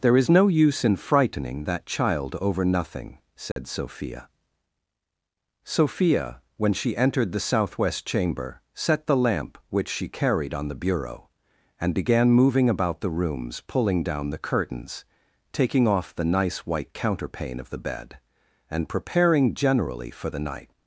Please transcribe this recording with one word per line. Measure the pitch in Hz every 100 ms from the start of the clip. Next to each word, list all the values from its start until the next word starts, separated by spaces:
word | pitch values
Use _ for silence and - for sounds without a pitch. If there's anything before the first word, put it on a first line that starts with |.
"There | 123 127
is | 127
no | 175 202
use | 160 156 135
in | 165
frightening | 147 - 143 127 - 62 67
that | 78 87
child | - - 117 78 67 73
over | 101 90
nothing," | 90 90 82 - 55 - _
said | _ - - 64
Sophia. | - 64 - 67 60 - _ _ _ _ _ _ _ _ _ _ _ _ _
Sophia, | - - 147 - 175 113 62 60 _ -
when | 107
she | 98 127 85
entered | 131 139 104
the | 98
southwest | - 117 101 - 95 -
chamber, | - 110 90 69 64 - _
set | - - 151 -
the | 135
lamp | 123 90 60 - _
which | 98 92
she | - 90
carried | - 139 95 71
on | 73 73
the | 67
bureau, | 87 85 62 58 _ _ _ _ _ _
and | 87 85
began | 87 117 123
moving | 120 131 127 127
about | 104 90 82
the | 92
rooms | 82 87 69 60 - -
pulling | 131 107 90
down | 80 73 73
the | 80
curtains, | - 120 87 58 58 - - _ _ _ _
taking | - 127 135 117
off | 98 -
the | -
nice | 82 95 92 -
white | - 80 69
counterpane | - 113 95 73 - 69 62
of | 65
the | 64
bed, | 64 58 58 - _ _ _ _ _
and | 80 80
preparing | 104 - 175 175 156 127
generally | - 135 135 76 62 60
for | - 82
the | 73
night. | 76 67 - _